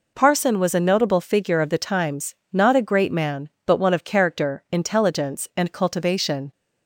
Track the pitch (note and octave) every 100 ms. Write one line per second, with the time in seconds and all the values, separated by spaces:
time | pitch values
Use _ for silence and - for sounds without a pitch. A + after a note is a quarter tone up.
0 | _ - C4+ D4 C4+ G#3 F3+ F3+ F3 G#3
1 | A3+ F#3 - G#3 F#3+ E3 D#3 D#3+ - F#3+
2 | D#3+ C#3+ - _ _ F#3 G#3+ C4+ G#3 G3
3 | G3 E3 D3+ C#3+ D3 _ - F3 F#3 F3
4 | - G#3 F3 - C#3+ C#3 _ F3 E3+ A3
5 | G#3 D#3+ C#3+ C#3 - - F3 - F#3 F3+
6 | F3 F#3+ - C#3 C#3 _ _ _